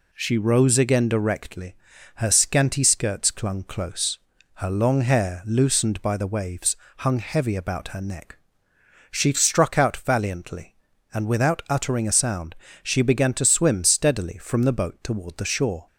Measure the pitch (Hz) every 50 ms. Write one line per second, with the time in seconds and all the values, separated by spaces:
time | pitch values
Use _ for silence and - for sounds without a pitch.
0 | _ _ _ - - - 123 113 104 113 117 123 131 131 117 127 131 117 127 123
1 | 120 117 113 110 104 107 101 - - - - - 92 92 - _ _ _ - -
2 | - - _ - 113 107 - - - - - 139 139 131 - 143 135 - - -
3 | - 107 98 - - - - - - 101 95 95 92 - - - 92 80 - -
4 | - - - _ _ _ _ _ _ _ _ - - 92 95 101 113 123 135 139
5 | 127 120 135 117 98 90 87 87 92 107 113 120 135 135 - - - 113 104 -
6 | - 104 104 98 101 95 107 107 95 90 90 85 - - - - - - _ -
7 | - 131 127 120 107 - - 160 135 120 101 95 87 - 92 80 - - - 101
8 | 98 98 82 80 - _ - _ _ _ _ _ _ _ _ _ _ _ _ _
9 | _ _ - - - 143 139 - - - - - 156 - - 151 143 117 - -
10 | - - 131 117 104 101 92 87 - - - 87 80 - _ _ _ _ _ _
11 | _ _ - 113 107 107 117 110 127 151 165 - - - 143 139 - - 127 120
12 | 113 107 - - - 123 104 87 82 80 - - - - - - _ - - 131
13 | 123 123 131 117 135 131 123 - 131 - - - 170 160 113 92 87 - - -
14 | - 151 127 110 90 85 95 95 - - - 117 123 135 123 101 95 85 - _
15 | - - 117 104 87 87 - - 101 - - - 147 117 90 80 - _ _